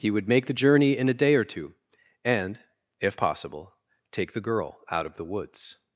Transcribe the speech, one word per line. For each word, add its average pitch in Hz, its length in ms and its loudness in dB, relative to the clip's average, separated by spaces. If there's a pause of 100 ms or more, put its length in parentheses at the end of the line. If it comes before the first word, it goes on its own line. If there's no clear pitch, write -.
He 110 80 0
would 101 180 -2
make 127 220 2
the 139 60 -4
journey 139 440 4
in 131 120 0
a 127 40 2
day 143 220 4
or 120 80 2
two, 80 320 -10 (480)
and, 107 340 0 (440)
if 98 180 -2
possible, 76 560 -4 (400)
take 110 200 -6
the 110 100 -6
girl 107 380 -4 (100)
out 82 160 -2
of - 100 -12
the 82 80 -10
woods. - 540 -10 (160)